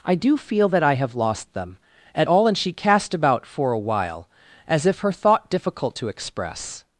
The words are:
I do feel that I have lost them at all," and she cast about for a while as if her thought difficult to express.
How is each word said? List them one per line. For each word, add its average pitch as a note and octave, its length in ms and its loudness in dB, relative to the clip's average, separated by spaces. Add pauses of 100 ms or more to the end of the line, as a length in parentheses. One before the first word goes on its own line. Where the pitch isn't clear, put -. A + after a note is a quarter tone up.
I F#3 100 2
do C4 220 2
feel G#3 320 0
that F3 140 2
I C#3+ 120 4
have B2+ 200 -2
lost A2+ 380 -2
them F#2 240 -10 (360)
at D#3 160 0
all," F#3+ 200 4
and G#3 100 2
she F3+ 160 -4
cast G3+ 420 0
about C#3+ 320 0
for C3 260 -2
a A2 60 -2
while F#2+ 500 -4 (380)
as D#3 180 0
if F#3+ 160 2
her G3+ 120 -2
thought - 360 2
difficult E3+ 480 -4
to A#2+ 120 -6
express. - 800 -10 (140)